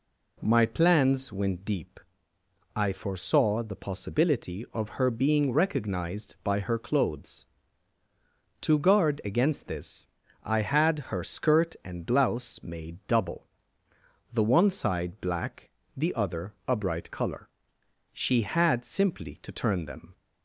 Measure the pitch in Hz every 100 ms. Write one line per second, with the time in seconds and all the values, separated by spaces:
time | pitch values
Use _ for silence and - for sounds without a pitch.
0 | _ _ _ _ 107 117 113 - 170 165
1 | 131 135 - 98 98 92 101 98 82 -
2 | _ _ _ _ _ _ _ - 101 98
3 | 104 95 - 156 110 107 110 107 - 92
4 | - 82 175 123 - 90 117 117 104 -
5 | 127 117 139 151 143 120 117 123 104 92
6 | 85 101 - - 101 101 95 117 - 147
7 | 104 73 - - - _ _ _ _ _
8 | _ _ _ _ _ _ - 151 165 208
9 | 160 139 104 107 139 151 - 78 - -
10 | - _ _ _ - 110 104 147 160 156
11 | 131 98 85 - - 156 165 - - 90
12 | 101 131 117 117 - - - 82 80 85
13 | - 117 90 - _ _ _ _ _ _
14 | _ _ _ 113 107 143 202 - 107 87
15 | 90 95 90 87 113 - - _ _ 131
16 | 170 - 98 85 95 _ - 117 101 85
17 | - - 117 73 - _ _ _ _ _
18 | _ - - 123 104 170 170 123 - -
19 | 196 - 80 - - - 117 95 76 69
20 | 92 - _ _